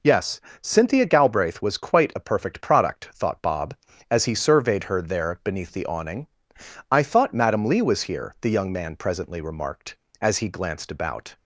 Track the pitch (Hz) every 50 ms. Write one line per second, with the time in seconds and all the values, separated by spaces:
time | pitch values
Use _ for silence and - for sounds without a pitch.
0 | - 147 127 92 - - - - _ - - _ - - - 214 240 233 - 262
1 | 247 170 - 151 143 127 113 104 90 85 - - - 104 - - - - - 170
2 | 156 - - - _ - 113 98 - 92 - - - - 160 131 95 78 - _
3 | - - _ - - 85 - _ - 85 78 73 76 - - _ _ _ _ _
4 | _ _ 117 117 - 123 110 - - - 151 151 123 123 104 98 - - 98 92
5 | 85 80 92 87 80 82 90 _ _ 107 95 95 87 80 - 98 - - 85 82
6 | 80 80 85 123 156 _ _ _ _ _ _ - - - - - - _ - 147
7 | 143 - - 233 269 - - 120 117 113 107 107 107 113 160 233 233 139 101 -
8 | - - 90 69 - - - _ - 117 107 101 98 92 92 90 85 80 80 _
9 | - 98 90 87 87 - 87 85 78 80 78 78 73 69 69 _ _ - - _
10 | _ _ _ _ - 110 104 - 113 98 - 87 92 85 76 - - - 80 73
11 | 85 80 58 53 _ - - _ _